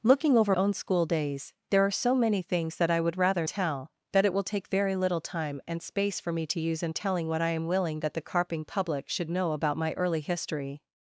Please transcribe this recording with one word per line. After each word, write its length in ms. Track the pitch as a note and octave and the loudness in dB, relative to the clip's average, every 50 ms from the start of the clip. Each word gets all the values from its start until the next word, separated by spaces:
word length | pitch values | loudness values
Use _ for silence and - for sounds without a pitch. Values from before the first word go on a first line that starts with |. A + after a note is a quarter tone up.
| - | 8
Looking 320 | G#3+ C4+ C#4 - D4+ C4 | 6 6 6 6 4 6
over 200 | A#3 G#3+ G3+ F#3+ | 6 6 4 4
own 200 | F3+ G3 G3+ G3 | 4 2 0 0
school 320 | - - - F#3+ F3 E3+ | -4 -2 0 2 2 2
days, 480 | D#3+ F3 D#3 D3+ C#3+ C#3 C#3 - - _ _ _ _ | 2 0 0 0 -2 -4 -6 -8 -14 _ _ _ _
there 160 | - G3 G3 | 2 4 4
are 60 | G3 | 2
so 220 | G3 - - B3 C4 | 0 0 0 2 2
many 280 | B3+ A#3 A3+ G#3 F#3+ | 2 2 2 0 0
things 340 | F3+ _ F3+ F3 E3 D#3+ - | -2 _ -2 -2 -2 -2 0
that 160 | - F3 E3+ | 0 0 2
I 80 | E3+ E3 | 2 2
would 180 | E3 E3+ E3+ | 2 0 0
rather 300 | F#3 F3+ F#3 F#3+ F#3 D#3+ | 2 2 2 2 0 -2
tell, 440 | D#3 - G3+ F#3 E3 D3 C3+ C3 - _ _ _ _ | -2 -2 -2 -2 -2 -2 -4 -8 -12 _ _ _ _
that 140 | - G3 G3 | 2 4 4
it 80 | G3+ | 4
will 100 | F3 G3 | 2 0
take 240 | F#3+ - G#3 G3+ - | -2 0 -4 -6 -4
very 300 | _ - G3 G3+ G3 F#3+ | _ 0 0 0 0 0
little 240 | F#3+ F#3 F#3 F3+ E3 | 0 0 0 0 -2
time 400 | - - - E3+ D#3+ D3 C#3+ C#3+ - - | -4 -4 -4 -4 -4 -4 -4 -8 -6 -6
and 120 | E3+ E3+ | -6 -6
space 380 | - - _ G3 G3+ G3+ F#3 - | -6 -4 _ -2 -2 -2 -2 -4
for 140 | - F3 | -4 -4
me 140 | E3+ E3 D#3+ | -2 -2 -2
to 120 | D#3 - E3 | -4 -4 -4
use 240 | D#3+ E3 D#3+ D#3 | -2 -2 -2 -2
in 100 | F3 D#3+ | -2 -4
telling 360 | D#3+ - - G3+ F#3+ F3 E3 D#3+ | -4 -4 -2 -2 -2 -2 -2 -2
what 120 | D#3+ D#3+ | -2 0
I 100 | E3 E3 | 0 0
am 180 | E3 D#3+ D#3+ E3 | -2 -2 -2 0
willing 320 | F3+ F#3+ F#3 E3 D#3 D#3 | 0 0 0 -2 -2 -4
that 140 | D3+ D3+ - | -4 -4 -4
the 60 | D#3+ | -6
carping 440 | - - - F3 F3+ _ E3+ D#3 D#3 | -8 -2 -2 -2 0 _ -4 -6 -6
public 440 | - - G3+ F#3 E3+ D3+ C#3 - - | -4 -4 -4 -2 -2 -2 -4 -4 -6
should 220 | - - E3+ D#3 | -6 -6 -4 -2
know 220 | E3+ F#3 F#3 E3 | -2 -2 0 0
about 240 | D3+ D3+ D#3+ D3 D3 | 0 0 0 -2 0
my 160 | D3+ D#3+ D#3+ | 0 -2 -2
early 280 | - - F3+ F3+ E3 D#3 | -2 -2 0 0 0 -2
history. 600 | D3 - F3 E3+ - - E3 D3 C#3 C#3 C#3 C#3+ _ _ _ _ _ | -2 -4 -4 -4 -4 -6 -6 -6 -4 -6 -8 -10 _ _ _ _ _